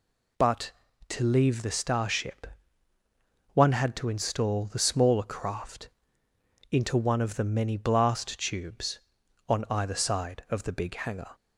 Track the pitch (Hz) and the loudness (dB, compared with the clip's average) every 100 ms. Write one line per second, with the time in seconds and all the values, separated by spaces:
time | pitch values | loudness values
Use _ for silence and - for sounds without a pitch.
0 | _ _ _ _ 120 117 - _ _ _ | _ _ _ _ 2 2 -8 _ _ _
1 | - - 120 127 135 113 110 - - 120 | -12 -2 2 4 4 2 -4 -4 -2 -2
2 | 110 - - - - - _ _ _ _ | 0 -2 -4 -12 -18 -18 _ _ _ _
3 | _ _ _ _ _ - 143 123 131 - | _ _ _ _ _ 4 4 4 0 -2
4 | 120 107 - - 110 104 104 120 - 131 | -4 -4 -4 -2 0 0 -2 -2 0 4
5 | 123 113 - - 101 104 - - - _ | 6 6 0 -8 -6 -8 -12 -14 -18 _
6 | _ _ _ _ _ _ _ 143 120 127 | _ _ _ _ _ _ _ 0 2 0
7 | 117 117 113 101 104 110 110 107 117 113 | 2 2 0 0 0 0 0 0 2 4
8 | 117 117 - - - 98 87 - - - | 4 2 -6 -6 -6 -6 -8 -10 -10 -10
9 | _ _ _ _ - 110 110 107 98 95 | _ _ _ _ -2 -2 0 -2 -2 -2
10 | - 98 87 92 - 107 - 90 90 - | -2 -2 -4 -12 -6 -4 -4 -4 -6 -6
11 | - 98 - - _ | -8 -8 -12 -18 _